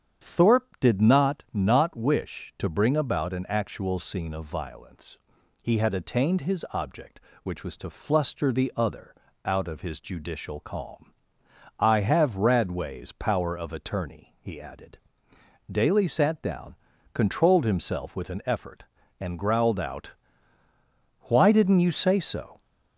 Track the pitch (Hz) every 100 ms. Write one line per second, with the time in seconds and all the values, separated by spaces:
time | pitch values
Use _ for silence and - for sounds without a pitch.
0 | _ _ - - 180 247 _ _ 123 98
1 | 107 139 139 147 _ 104 95 123 170 120
2 | 117 131 - - - - 92 82 113 151
3 | 139 90 82 90 90 104 98 - 95 92
4 | - 95 82 78 78 82 67 58 60 -
5 | - - _ _ _ _ - 113 110 95
6 | - 123 147 185 143 185 - 90 73 -
7 | - - _ - 95 85 92 - 87 -
8 | - 156 139 - 139 123 131 - 113 -
9 | - _ _ _ - 95 85 76 90 78
10 | - 90 76 82 - 73 - 85 58 -
11 | - _ _ _ _ _ - - 110 110
12 | 104 165 147 98 113 123 92 90 76 65
13 | - - - 98 87 85 82 80 - 101
14 | 78 64 _ _ - 76 73 64 71 -
15 | _ _ _ _ _ _ - 101 123 208
16 | 190 - 147 160 92 - - - _ _
17 | _ - 107 - 170 185 113 92 - 80
18 | 67 95 87 92 - 113 - - - _
19 | _ _ 92 85 101 113 117 95 73 69
20 | - - _ _ _ _ _ _ _ _
21 | _ _ - 120 190 220 190 190 175 -
22 | 190 196 - 76 - - _ _ _